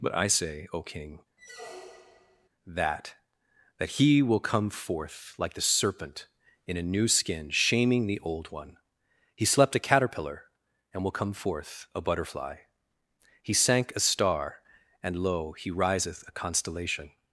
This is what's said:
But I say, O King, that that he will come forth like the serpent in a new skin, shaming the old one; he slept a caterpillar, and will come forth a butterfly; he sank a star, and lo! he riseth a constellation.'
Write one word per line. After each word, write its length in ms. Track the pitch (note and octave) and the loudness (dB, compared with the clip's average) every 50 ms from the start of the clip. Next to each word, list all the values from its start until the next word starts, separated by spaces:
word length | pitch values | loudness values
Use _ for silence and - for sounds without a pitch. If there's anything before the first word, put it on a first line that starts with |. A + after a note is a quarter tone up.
But 140 | - - - | 0 0 2
I 120 | - F#2+ | 2 2
say, 400 | G2+ - - F2+ D#2+ D2+ D2+ E2 - - | 4 2 2 0 -2 -6 -8 -10 -8 -8
O 80 | E2 | -8
King, 380 | - - - E2 D2+ D2+ D2+ D#2 _ _ _ _ - - - - - - - - - - - - - - - - _ _ _ _ _ _ _ _ _ | -8 -6 -10 -10 -10 -10 -14 -16 _ _ _ _ -20 -20 -16 -16 -14 -14 -14 -14 -16 -18 -20 -20 -20 -20 -20 -20 _ _ _ _ _ _ _ _ _
that 480 | F#2 E2 F2 E2 D2+ D2+ - - - - _ _ _ _ _ _ _ _ _ _ _ _ _ | -8 -2 0 0 0 0 -4 -8 -14 -18 _ _ _ _ _ _ _ _ _ _ _ _ _
that 120 | - - | -6 -4
he 320 | - - C3+ D3 D3 C#3+ | 4 6 6 8 8 6
will 180 | C#3 A#2+ A2 G2+ | 6 4 2 2
come 280 | - - - G#2+ G#2+ G2+ | 2 2 2 2 2 2
forth 680 | - - - - F#2 D#2 D#2 D2 - - - - - - | -2 -6 -6 -4 -4 -4 -4 -8 -12 -16 -18 -18 -6 -4
like 160 | F2 E2 - | -4 -4 -4
the 60 | - | -2
serpent 680 | - - - - - G2+ - - E2 C#2+ C#2 - - _ _ _ _ _ _ _ _ | 0 0 2 2 2 0 -2 -2 -10 -10 -10 -16 -18 _ _ _ _ _ _ _ _
in 100 | - F2 | -6 -4
a 60 | F2 | -2
new 260 | F2 F2 F#2+ G2+ A2+ A2+ | -2 0 2 2 4 4
skin, 420 | - - - - F2+ D#2+ D2+ D2+ | 4 2 2 0 -6 -6 -6 -4
shaming 560 | - - - - - A#2 A#2+ B2 B2 B2 A2+ | 0 0 2 4 4 4 4 4 4 2 2
the 140 | G2+ G2+ - | 0 -2 -2
old 300 | - E2 E2 E2 D#2+ - | -2 -4 -4 -4 -6 -10
one; 280 | E2 D#2 D2 D2 - _ _ _ _ _ _ _ _ _ _ _ _ | -12 -12 -12 -14 -18 _ _ _ _ _ _ _ _ _ _ _ _
he 80 | - A2 | -2 0
slept 320 | - - C#3 C#3 - - | 2 6 6 6 6 4
a 40 | A#2 | -2
caterpillar, 680 | - - C#3+ C#3 C3 A#2 - - D#2 D2 C#2+ - - _ _ _ _ _ _ _ _ _ - | 4 6 6 6 6 2 -2 -6 -6 -6 -8 -10 -16 _ _ _ _ _ _ _ _ _ -6
and 100 | F#2+ F#2+ | -2 -2
will 60 | G2 | -2
come 240 | - - G#2 G2+ G2 | -2 -2 -4 -4 -4
forth 540 | - - G2 E2 D2+ D#2 - - - - _ _ | -4 -4 -4 -4 -4 -8 -10 -16 -16 -18 _ _
a 60 | - | -4
butterfly; 600 | E2+ F2+ E2+ E2+ D#2+ - - D2+ C2+ C#2+ - - - _ _ _ _ _ _ _ _ _ _ _ _ _ _ _ | -2 0 0 0 -2 -6 -6 -8 -8 -8 -10 -12 -18 _ _ _ _ _ _ _ _ _ _ _ _ _ _ _
he 100 | _ - | _ 0
sank 380 | G#2+ - - - B2 B2+ B2 - | 2 2 4 6 4 4 2 0
a 100 | - G#2 | -2 0
star, 600 | - - - - G#2 F#2+ E2+ D2+ C#2+ C#2+ - - _ _ - _ _ _ _ _ | 0 0 2 2 2 2 2 0 -2 -6 -8 -12 _ _ -20 _ _ _ _ _
and 140 | - F#2 F2 | -6 -4 -2
lo! 340 | F2 F#2 F#2+ F2+ E2+ D#2+ D#2 | 0 0 0 0 0 -4 -6
he 220 | D#2 - - F#2+ | -10 -8 -8 -6
riseth 500 | E2+ F2+ F#2 F#2 F#2+ F#2 - E2+ E2 - - - | -2 0 2 2 2 0 0 -4 -6 -12 -16 -14
a 20 | |
constellation.' 800 | _ - - F2 E2 - - - E2 F2 F2 E2+ - - D2+ D2 _ _ _ _ | _ -8 -6 -2 -2 -2 -4 -2 -6 -6 -4 -4 -6 -6 -8 -16 _ _ _ _